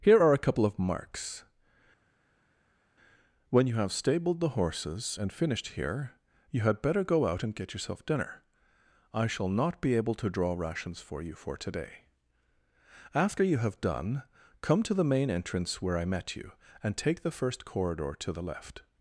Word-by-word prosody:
Here 215 +2 +12
are 160 -8 +10
a 140 - +6
couple 120 -4 +3
of 105 -1 0
marks. 90 -2 -3 2.1
When 125 +1 +7
you 120 - 0
have 100 -5 0
stabled 170 - +2
the 165 -6 +1
horses 100 +5 -2
and 100 -2 -4
finished 140 - -1
here, 130 -1 -4 0.3
you 125 -5 0
had 110 -1 +3
better 185 +7 +3
go 165 -4 +4
out - - -1
and 110 -3 -3
get 95 -3 -8
yourself - - -6
dinner. - - -2 0.7
I 110 +1 +2
shall 100 -4 -2
not 125 - +1
be 135 -4 +2
able 115 -1 +2
to 105 -2 -2
draw 90 -1 0
rations 85 0 -5
for - - -9
you 80 -1 -8
for - - -8
today. - - -8 1.1
"After 195 +1 +3
you 170 -8 +4
have 110 -4 -1
done, 110 - -2 0.4
come 155 +8 +5
to 220 -2 0
the 170 -8 +4
main 135 +1 +3
entrance 90 0 -2
where 90 -2 0
I 85 - -2
met 90 -1 -3
you - - -12 0.3
and 105 -2 -2
take 155 +3 +1
the 170 -2 -3
first 125 -1 -2
corridor 85 -6 -3
to 95 - -4
the 85 +1 -8
left. 85 -5 -9
115 Hz, 180 wpm, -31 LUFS, 90-145 Hz, 2.1 s, Here